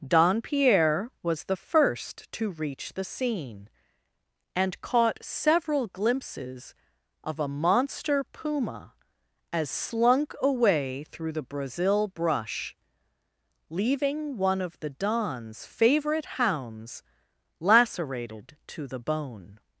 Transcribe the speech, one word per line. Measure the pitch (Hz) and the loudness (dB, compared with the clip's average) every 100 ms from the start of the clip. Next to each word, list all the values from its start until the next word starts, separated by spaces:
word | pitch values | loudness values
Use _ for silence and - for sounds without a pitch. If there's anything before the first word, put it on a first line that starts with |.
Don | 131 165 170 214 | 4 6 6 2
Pierre | - 277 277 190 160 160 233 _ | -2 2 4 6 4 2 -4 _
was | 170 165 | -2 -2
the | - | -2
first | 190 _ 320 233 120 - - - | -6 _ 4 4 0 -10 -14 -14
to | - 220 | -6 -6
reach | 160 151 135 - | -4 -6 -6 -8
the | - | -6
scene, | 190 - 254 214 131 101 101 _ _ _ _ _ _ _ _ | -8 -4 -2 -2 -6 -10 -16 _ _ _ _ _ _ _ _
and | - 190 - | -2 -2 -2
caught | - 240 233 - | 0 4 4 0
several | - - 302 330 320 294 220 | -10 -2 2 2 2 -2 -2
glimpses | - 220 262 - - 127 127 - _ _ _ _ _ | 0 0 0 -4 -10 -8 -10 -14 _ _ _ _ _
of | 160 151 | -8 -2
a | 143 | -2
monster | 143 165 214 277 - - 285 | 2 4 4 2 -4 0 0
puma | 269 - 302 294 196 113 85 _ _ _ _ _ _ | -2 -6 -4 -2 -2 -4 -14 _ _ _ _ _ _
as | 170 147 | -2 -2
slunk | - - 226 233 262 294 - | -4 -4 2 4 4 2 0
away | 285 254 226 160 135 131 | 0 4 4 4 0 -6
through | 156 - 160 | -8 -6 -4
the | 156 | -4
Brazil | 139 143 139 - 185 208 208 | -6 -6 -6 0 2 2 0
brush, | 160 170 131 107 - - _ _ _ _ _ _ _ _ _ _ | -2 0 0 -2 -8 -8 _ _ _ _ _ _ _ _ _ _
leaving | 165 226 269 277 302 302 240 | -4 -2 0 0 -2 -4 0
one | 190 190 | 0 0
of | 180 _ | -4 _
the | 151 | -10
Don's | 135 196 233 202 127 110 110 | -4 -2 0 -2 -4 -8 -12
favorite | - - 226 294 294 311 | -16 4 4 4 0 -4
hounds | - - 226 156 120 110 113 - _ _ _ _ _ _ | -4 -2 0 0 -4 -10 -12 -16 _ _ _ _ _ _
lacerated | 175 226 240 - 143 127 117 110 120 - - | 6 6 6 -2 -4 -4 -6 -10 -14 -20 -14
to | - 135 | -10 -6
the | 127 | -4
bone. | 123 156 143 110 87 104 _ _ | -2 -2 -2 -8 -14 -18 _ _